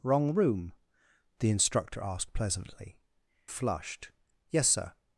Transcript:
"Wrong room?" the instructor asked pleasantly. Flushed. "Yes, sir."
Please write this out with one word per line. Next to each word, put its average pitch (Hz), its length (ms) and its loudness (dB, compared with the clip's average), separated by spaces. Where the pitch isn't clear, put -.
"Wrong 143 300 2
room?" 110 400 2
the 110 140 2
instructor - 520 0
asked 95 320 -6
pleasantly. 95 680 -4
Flushed. - 680 -6
"Yes, 151 180 2
sir." 87 260 0